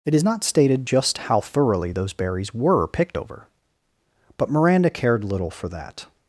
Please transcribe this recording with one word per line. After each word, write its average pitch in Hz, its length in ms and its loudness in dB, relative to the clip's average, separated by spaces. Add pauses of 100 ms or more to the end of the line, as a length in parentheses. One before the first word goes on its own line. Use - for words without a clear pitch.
It 151 100 2
is 151 80 4
not 220 200 0
stated 135 420 2
just 127 340 0
how 110 240 0
thoroughly 98 500 0
those 95 240 -2
berries 92 400 -4
were 123 340 2
picked - 300 -4
over. - 320 -8 (920)
But 120 140 0
Miranda 170 400 4
cared 117 320 0
little 95 280 -4
for - 180 -10
that. 82 380 -14 (220)